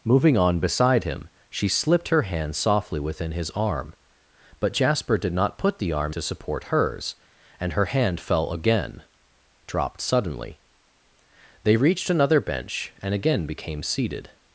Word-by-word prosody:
Moving 135 +3 +6
on 90 -2 +3
beside 125 +7 +3
him, - - -6 0.2
she 100 - -1
slipped 165 - +2
her 160 -2 +4
hand 80 -5 -4
softly 105 -6 +1
within 80 +2 -5
his 85 -2 -4
arm; 105 +1 -3 0.7
but - - 0
Jasper - - +2
did 90 - -3
not 95 +3 0
put 200 +1 0
the 95 -5 -2
arm 75 0 -2
to 75 - -6
support - - -5
hers, - - -1 0.4
and 90 -1 -3
her 100 0 +2
hand 100 -6 0
fell - - -1
again, 95 +4 0 0.6
dropped - - -3
suddenly. 90 - -2 1.0
They 110 +1 +5
reached 170 +9 +2
another 155 -2 +5
bench, 65 - -5
and 100 +1 -2
again 100 - +1
became 75 -1 -7
seated. - - -3
100 Hz, 155 wpm, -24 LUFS, 80-125 Hz, 1.0 s, Moving